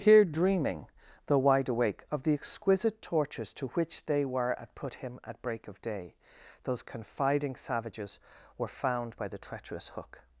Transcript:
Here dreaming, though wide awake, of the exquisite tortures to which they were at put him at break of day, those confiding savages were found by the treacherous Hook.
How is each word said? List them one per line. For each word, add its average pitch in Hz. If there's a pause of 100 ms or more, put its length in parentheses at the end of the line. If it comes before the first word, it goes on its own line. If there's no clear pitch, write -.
Here 214
dreaming, 156 (400)
though 143
wide 135
awake, 117
of 135
the 156
exquisite -
tortures 147
to -
which -
they 147
were 127
at -
put -
him 123
at 117
break 113
of 101
day, 95 (480)
those 127
confiding 135
savages 113 (400)
were 117
found 120
by 107
the 95
treacherous -
Hook. - (160)